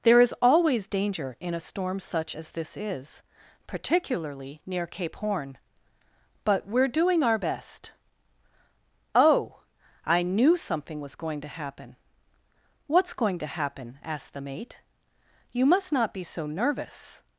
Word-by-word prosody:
There 240 +1 +9
is 245 - +6
always 255 - +5
danger 195 - -2
in 175 -1 -4
a 170 - -2
storm 185 +3 -4
such 160 -4 -4
as 160 +1 -10
this 165 -1 -7
is, 185 -10 -7 0.4
particularly 150 - -2
near 180 -2 -2
Cape 170 0 -6
Horn. 170 - -3 0.9
But 200 -2 +2
we're 250 +5 +3
doing 330 +5 +3
our 225 -3 +4
best." 185 -6 -6 1.2
"Oh! - - +5 0.4
I 170 +2 +4
knew 225 - +5
something 155 - -4
was 140 -1 -8
going 160 -2 -5
to 150 +2 -10
happen!" 140 -3 -9 0.9
"What's 355 +3 +4
going 205 - 0
to 150 - -5
happen?" 140 -4 -5
asked 155 -3 -7
the 140 - -8
mate. 140 - -9 0.7
"You 250 +1 +3
must 365 +3 +4
not 235 -6 +2
be 185 -2 -6
so 165 -1 -5
nervous." 210 - -3
185 Hz, 140 wpm, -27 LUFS, 150-245 Hz, 1.2 s, There